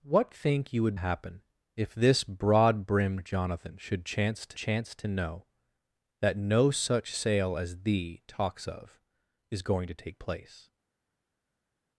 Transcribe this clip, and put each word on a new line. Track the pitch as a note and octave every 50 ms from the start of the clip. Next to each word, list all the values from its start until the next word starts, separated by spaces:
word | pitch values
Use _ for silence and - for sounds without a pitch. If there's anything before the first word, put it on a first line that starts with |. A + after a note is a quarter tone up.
| _
What | C#3 D3 G3+ B3 - -
think | - - D3+ C#3+ C#3 C#3 - -
you | A#2 A2+
would | A2 G2+
happen | F#2 F2+ F2+ F2 - - F2+ F2 F#2 _ _ _ _ _ _ _
if | - G#2+ - -
this | A2+ A#2 C3 C3+ - -
broad | - G2 F#2+ G2+ G#2 G#2 G#2+ A2+ A2+ A2+ G#2+ F#2+
brimmed | - G2+ G2+ G2+ F#2+ F#2+ F#2+ F2
Jonathan | - - F#2 F2+ F2+ F2 - - E2+ E2
should | F#2+ - - G#2 F2+ F2
chance | - - G#2 G2+ G#2+ A2 - -
to | _ -
chance | - - - G#2+ A2+ A#2 - -
to | - -
know | G#2+ G2 F#2+ F2 D#2+ D#2+ F2+ - _ _ _ _ _ _ _ _ _ _ _ _ _ _ _
that | - G#2 -
no | G#2 G2+ G2+ A2 A#2 C3 C#3+
such | C#3 - - - B2 A2+ - -
sale | - - - A2 G#2 G2+ F#2+ F#2 F2+
as | D#2 - F2 F2+ F2+
thee | G2 A2+ G#2 F#2+ F2 E2+ E2+ - _
talks | - - - G2+ F#2 - - -
of | - E2+ - - - _ _ _ _ _ _ _ _ _ _ _ _
is | A2+ G2
going | - - G2 F#2 F2+
to | E2+ E2
take | - - E2 - _
place?" | - - E2+ - - - - - - _ _ _ _ _ _ _ _ _ _ _ _ _ _ _ _ _ _ _ _ _ _ _ _ _ _